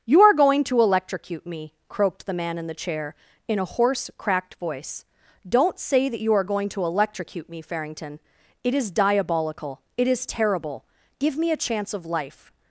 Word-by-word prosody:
"You 305 - +8
are 420 0 +11
going 285 -1 +5
to 250 -3 +3
electrocute 185 -5 0
me?" 155 -3 -9
croaked 200 -3 -1
the 195 - -4
man 170 -1 -3
in 165 0 -6
the 160 - -6
chair, 155 -2 -5 0.3
in 215 -3 0
a 190 - -1
hoarse 245 +7 +1
cracked 185 -3 -1
voice. 155 -5 -7 0.4
"Don't 280 - +3
say 270 0 +2
that 230 - -6
you 220 0 +2
are 200 -2 +4
going 200 +1 -2
to 195 -1 -4
electrocute 180 -2 -2
me, 165 -1 -10
Farrington! 155 -2 -8 0.4
It 245 0 +1
is 265 -8 0
diabolical, 165 -8 0 0.2
it 250 0 +2
is 255 -1 +1
terrible. 190 - -2 0.3
Give 290 +1 0
me 330 +1 +1
a 320 - +1
chance 215 -6 -2
of 190 -5 -6
life! 165 -4 -6
195 Hz, 185 wpm, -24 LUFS, 165-240 Hz, 0.4 s, are